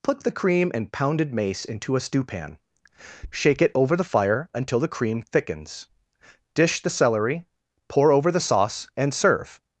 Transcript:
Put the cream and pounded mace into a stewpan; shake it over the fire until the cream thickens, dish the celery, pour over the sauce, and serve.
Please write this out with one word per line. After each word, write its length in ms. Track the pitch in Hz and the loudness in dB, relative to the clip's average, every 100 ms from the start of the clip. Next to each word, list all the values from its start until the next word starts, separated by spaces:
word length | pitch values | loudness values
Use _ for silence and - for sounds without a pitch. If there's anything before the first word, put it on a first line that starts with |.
Put 200 | - 277 | -2 -2
the 80 | 240 | -4
cream 400 | - 190 175 180 | -2 0 2 0
and 180 | 117 104 | -2 -6
pounded 400 | - 139 156 151 | -4 -2 0 -2
mace 320 | 117 101 95 | -2 -2 -4
into 320 | - 110 - | -8 -8 -4
a 40 | 131 | -4
stewpan; 580 | - 139 127 92 76 76 _ _ _ _ - - - | -2 -4 -4 -8 -10 -16 _ _ _ _ -20 -18 -14
shake 320 | - 151 135 | 0 2 4
it 100 | 165 | 2
over 200 | 131 131 | 2 2
the 140 | 175 180 | 0 0
fire 400 | 110 101 113 170 | 0 2 0 -2
until 280 | 120 131 120 | -8 -2 -2
the 80 | 147 | -2
cream 340 | - 113 113 | -2 -2 -2
thickens, 680 | - 156 - 78 78 - - _ _ _ - _ _ | -2 -2 -2 -10 -10 -16 -20 _ _ _ -20 _ _
dish 260 | - 165 - | 0 0 0
the 80 | 175 | -6
celery, 560 | - 131 110 113 165 - _ _ _ _ | 2 2 2 -2 -4 -10 _ _ _ _
pour 240 | 139 147 | 4 6
over 200 | 143 160 | 6 4
the 80 | 175 | 0
sauce, 480 | - 107 104 - - - | 2 2 2 -2 -10 -2
and 160 | 139 | -2
serve. 480 | 135 196 107 - - _ _ | 2 2 2 -4 -18 _ _